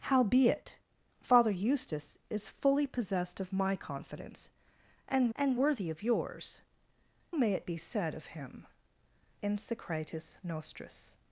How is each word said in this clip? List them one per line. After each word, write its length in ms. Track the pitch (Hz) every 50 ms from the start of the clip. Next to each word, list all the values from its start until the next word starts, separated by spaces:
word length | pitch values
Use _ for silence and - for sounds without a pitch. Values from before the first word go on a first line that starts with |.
| -
Howbeit, 720 | - 269 254 247 196 247 254 269 202 - - - - - _ _ _ _ _ _ _ _ _
Father 300 | - - 247 240 226 220
Eustace 640 | 196 175 196 233 285 262 - - 156 147 - - - - _ _
is 200 | - 208 - -
fully 380 | - - - 277 277 285 294
possessed 520 | - - 247 214 - 196 180 180 - - -
of 140 | 190 - 190
my 220 | 190 196 190 196
confidence, 760 | 190 - - 143 - - - 160 - - - - - - - _ _ _ _ _ _ _ - - _ _
and 240 | - - 262 254 233 226
and 220 | - 285 277 254
worthy 320 | 240 269 302 285 - 185 165
of 140 | 160 -
yours, 600 | 202 240 233 185 151 - - - - - - - - _ _ _ _ _ _ _ _ _ _ _ _ _ -
may 200 | 311 247 214 196
it 120 | - -
be 120 | - 170
said 360 | 165 - - - 220 175 160 139
of 140 | 143 -
him, 380 | - - 165 139 - - - 165 - _ _ _ _ _ _ _ _ _ _ _ _ _ _
In 140 | - 202 208
secretis 800 | 208 - - 226 - - - 165 156 156 - - 160 - - - -
nostris." 760 | - 175 165 156 - - - - - - - - - - - _ _ _